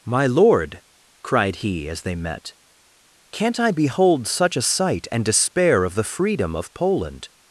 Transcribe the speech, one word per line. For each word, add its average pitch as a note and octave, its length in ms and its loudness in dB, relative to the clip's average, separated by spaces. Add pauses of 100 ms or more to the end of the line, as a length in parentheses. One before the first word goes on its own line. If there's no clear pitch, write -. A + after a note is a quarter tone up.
My B2+ 220 0
lord," B2+ 540 4 (420)
cried G2+ 340 0
he, E2 320 -4
as E2 120 -8
they F#2 140 -6
met," E2+ 380 -8 (800)
can't A#3 280 -4
I A#3 120 2
behold D#3 560 2
such - 280 0
a C3 60 0
sight D3+ 500 -2
and A2+ 140 -2
despair A#2+ 580 2
of F#2 120 -4
the A2 80 0
freedom D#3 520 -2
of D#2+ 180 -8
Poland!" G2 560 -4 (200)